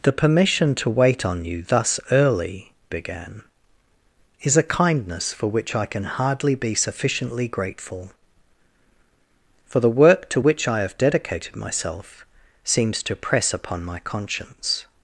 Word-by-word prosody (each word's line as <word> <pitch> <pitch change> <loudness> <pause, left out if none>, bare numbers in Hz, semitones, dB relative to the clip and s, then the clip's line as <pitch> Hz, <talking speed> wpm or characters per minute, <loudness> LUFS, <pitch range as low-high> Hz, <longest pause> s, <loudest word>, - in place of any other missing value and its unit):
The 140 - +5
permission 160 +1 +3
to - - -1
wait 125 +2 +3
on 90 -2 -4
you 85 0 -7
thus 115 +6 +1
early," 125 -8 +1
began, - - -10 1.0
"is 145 +1 +3
a 160 -1 +4
kindness 135 - 0
for 110 - -3
which 115 +2 -3
I 105 -2 -1
can 100 -2 -7
hardly 135 +4 -1
be 115 -4 -4
sufficiently 120 +2 -1
grateful, 95 -1 -8 1.5
for 130 - 0
the 120 - +5
work 155 +10 +6
to 130 - +1
which 150 +3 +3
I 110 -3 0
have 95 - -6
dedicated - - -1
myself - - -7 0.4
seems 110 -3 +1
to - - -4
press - - 0
upon 90 -1 -8
my 85 0 -9
conscience. 100 +3 -5
120 Hz, 140 wpm, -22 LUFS, 100-140 Hz, 1.5 s, work